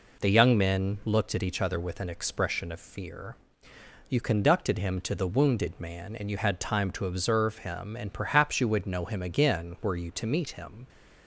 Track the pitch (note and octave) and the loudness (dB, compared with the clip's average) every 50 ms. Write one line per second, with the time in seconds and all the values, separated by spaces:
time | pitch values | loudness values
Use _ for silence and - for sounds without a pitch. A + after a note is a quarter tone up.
0 | _ - - - - G2+ G2 A2+ A#2+ B2+ A#2+ G#2 F#2+ F#2+ F#2+ F#2+ G2 G2 G2+ G2+ | _ -20 -8 0 2 6 8 8 8 8 8 6 4 4 4 2 2 0 -2 -2
1 | - A2 G#2 A2 G#2 - - A2+ G2+ F#2 - - G2 F2+ F2+ E2+ F2 F2+ - - | 0 2 2 2 2 2 -2 -2 -2 -2 -2 -2 -2 -2 -2 -2 -4 -4 -6 -6
2 | F#2+ F2 E2+ - - - - - F#2+ F2 - - - E2+ E2 D#2+ - - - - | -6 -6 -6 -6 -8 -6 -2 -2 -2 0 0 -4 -4 -6 -8 -10 -12 -14 -12 -10
3 | F#2 E2 F2+ - - G#2 A#2+ - _ _ _ _ - - - - - - - - | -10 -10 -10 -12 -12 -12 -14 -14 _ _ _ _ -20 -20 -20 -20 -20 -20 -20 -20
4 | - - C3 A#2+ - - A2+ G#2 G2+ C#3 F3 - - - G2 G2 G2+ F#2+ F#2+ F#2 | -6 -2 -2 -2 2 2 2 4 6 4 4 4 2 -2 -2 0 0 -2 -2 -2
5 | - - G2+ E2+ G2 F2+ F#2+ B2 D3 C#3+ B2+ G2+ - E2 - - E2+ E2 E2+ F2 | -2 -4 -2 -2 -2 0 2 4 4 4 4 2 -2 -4 -4 -8 -10 -10 -8 -10
6 | F2+ G2+ A2 A2 G#2 G2+ G#2 F#2+ - G#2 F#2+ - - - A2+ G#2 G2+ F#2+ - - | -10 -10 -8 -6 -4 -4 -4 0 0 0 0 -2 -4 -2 0 0 0 0 -2 -4
7 | G#2 F#2 F2+ F#2 - - A2+ A2 A2 A2 - - - F#2+ F2 F2+ F#2 G2+ A2 A2+ | -4 -4 -2 -2 0 2 2 2 2 0 -2 -6 -8 -8 -8 -8 -8 -10 -8 -8
8 | G#2+ G2 - - G#2 - - D3 D3 - - - C3 A2 G#2+ G#2 F#2+ G#2 F2+ F2+ | -8 -8 -6 -6 -6 2 4 4 4 4 0 0 2 2 2 0 0 0 -2 -2
9 | F2 - G#2+ F#2 F2+ F2+ E2+ - D3 C#3+ G2+ E2 E2+ E2+ E2+ - - G#2 F2+ F2 | -2 -2 -4 -4 -4 -2 2 2 2 2 2 0 -4 -10 -10 -4 -4 -2 -2 -2
10 | F2 E2+ - - - A2 C3 F3+ D#3+ - - - E2+ D#2+ F2 A2+ B2+ - - - | -4 -6 -6 -6 -4 -2 -2 -2 -4 -6 -8 -12 -14 -14 -14 -16 -18 -18 -20 -20
11 | - - - - - | -20 -20 -20 -20 -20